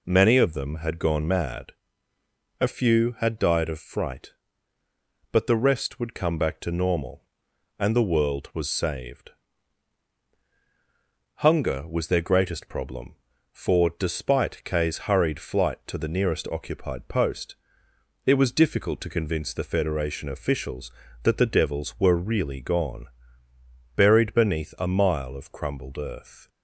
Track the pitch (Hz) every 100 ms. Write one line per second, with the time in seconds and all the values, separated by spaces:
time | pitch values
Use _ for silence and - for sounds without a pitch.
0 | - 92 98 127 101 73 69 76 80 80
1 | 80 78 78 92 71 58 - _ _ _
2 | _ _ _ _ _ _ 127 - 123 113
3 | 117 120 113 110 92 85 80 78 - -
4 | 78 65 - _ _ _ _ _ _ _
5 | _ _ _ 113 - 113 131 135 - -
6 | 117 - 90 82 80 - 87 85 92 85
7 | 65 67 _ _ _ _ _ _ 104 113
8 | 104 80 73 71 - 82 73 - 80 69
9 | 60 62 - _ _ _ _ _ _ _
10 | _ _ _ _ _ _ _ _ _ _
11 | _ _ _ _ 151 165 95 67 78 82
12 | - 87 80 92 90 82 - 69 64 64
13 | 62 - _ _ _ - - 90 85 -
14 | 90 - - 139 85 - - 90 82 -
15 | - 98 82 76 - 101 87 - - 80
16 | 78 87 98 78 - 80 - 80 - 64
17 | - 127 101 - - - _ _ _ _
18 | _ _ - 135 127 - 160 107 85 78
19 | 80 82 78 80 78 - 76 85 78 76
20 | 76 - 73 65 - 135 - 64 - -
21 | - - - - 123 92 78 73 73 -
22 | 95 87 95 113 71 67 65 87 73 55
23 | 60 _ - - _ _ - - _ -
24 | 101 110 110 117 110 80 76 - 90 95
25 | 98 76 65 67 - - 76 69 67 69
26 | 71 58 - - - _